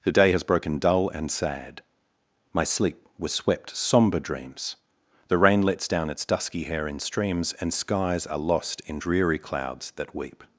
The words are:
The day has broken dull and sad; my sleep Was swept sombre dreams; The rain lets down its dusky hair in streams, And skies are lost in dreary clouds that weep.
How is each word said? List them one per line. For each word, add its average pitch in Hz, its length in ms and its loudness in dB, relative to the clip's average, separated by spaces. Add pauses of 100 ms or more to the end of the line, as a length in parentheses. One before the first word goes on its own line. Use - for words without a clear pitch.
The 92 80 2
day 98 200 8
has 90 100 2
broken 82 380 0
dull 92 300 4
and 76 220 -6
sad; 69 520 -6 (680)
my 82 100 2
sleep - 440 -2 (120)
Was 80 140 -4
swept - 420 -2
sombre 107 440 4
dreams; 65 560 -8 (520)
The 90 100 2
rain 98 240 8
lets 95 260 0
down 80 220 -2
its - 160 -8
dusky - 380 -4
hair 78 240 -4
in 73 120 -6
streams, 90 640 -2
And 85 100 -2
skies 90 540 -2
are 76 140 -6
lost 80 480 -2
in 76 100 -8
dreary 85 420 0
clouds 65 580 -8
that 73 200 -10
weep. 69 260 -10 (160)